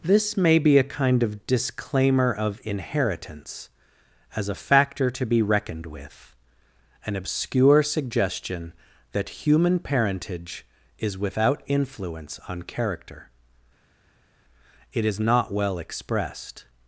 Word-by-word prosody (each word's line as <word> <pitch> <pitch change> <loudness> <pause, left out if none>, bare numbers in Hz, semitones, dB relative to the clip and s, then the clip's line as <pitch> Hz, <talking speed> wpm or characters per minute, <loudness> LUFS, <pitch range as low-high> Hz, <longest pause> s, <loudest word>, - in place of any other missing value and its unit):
This 210 +4 +3
may 165 -4 +6
be 145 -3 +6
a - - +4
kind 130 -2 +1
of 105 -3 -2
disclaimer 130 0 +1
of 105 0 -3
inheritance 100 - -4 0.7
as 105 -2 -3
a 100 - -3
factor 140 0 +3
to 130 +1 -4
be 115 -1 +3
reckoned 100 -6 -1
with, 75 -3 -15 0.7
an 105 - -3
obscure 135 +9 +4
suggestion 95 - -2 0.4
that - - -5
human 170 +4 +4
parentage 95 - -3 0.3
is 105 -4 -3
without 110 +7 0
influence 100 - -4
on 90 -1 -7
character. 90 -3 -6 1.6
It 110 - -1
is 105 -1 -1
not 115 -1 +2
well 100 -3 -1
expressed. 80 - -6
110 Hz, 115 wpm, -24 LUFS, 95-140 Hz, 1.6 s, may